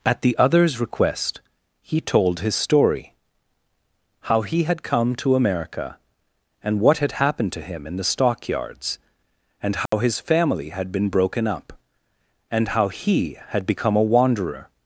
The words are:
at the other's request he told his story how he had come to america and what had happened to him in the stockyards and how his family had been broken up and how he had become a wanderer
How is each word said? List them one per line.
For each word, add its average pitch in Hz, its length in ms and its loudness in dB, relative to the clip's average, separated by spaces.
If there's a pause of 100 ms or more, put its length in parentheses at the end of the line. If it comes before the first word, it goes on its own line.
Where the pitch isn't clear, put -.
at 123 200 0
the 123 140 4
other's 143 420 4
request - 600 -2 (420)
he 156 180 -2
told 92 380 2
his 104 160 -2
story 104 580 0 (1080)
how 113 200 2
he 156 220 -2
had 160 180 -2
come 123 360 0
to 131 180 2
america 90 640 -2 (640)
and 107 160 -2
what 131 180 4
had - 260 -2
happened 120 300 -2
to 78 80 -10
him 78 240 -8
in 82 120 -6
the 92 140 -4
stockyards 71 880 -2 (640)
and 101 160 -2
how - 220 -2
his 117 200 0
family 131 500 0
had 92 220 -6
been 98 180 0
broken 95 360 0
up 95 280 -6 (760)
and 113 200 0
how 107 180 2
he 101 500 -2 (120)
had 95 180 -2
become 104 280 0
a 107 60 4
wanderer 110 720 0 (140)